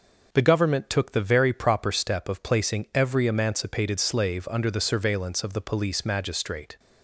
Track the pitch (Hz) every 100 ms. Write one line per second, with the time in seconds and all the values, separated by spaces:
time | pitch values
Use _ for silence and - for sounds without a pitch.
0 | _ _ _ - 127 160 165 139 - 143
1 | - 117 98 123 131 120 120 110 104 -
2 | - 95 - 95 - 117 - 104 - 135
3 | 135 131 120 110 110 107 - - 104 101
4 | - 120 98 90 - 117 113 104 - 113
5 | 107 101 92 87 107 101 - 107 104 92
6 | 107 98 95 - - 80 71 - _ _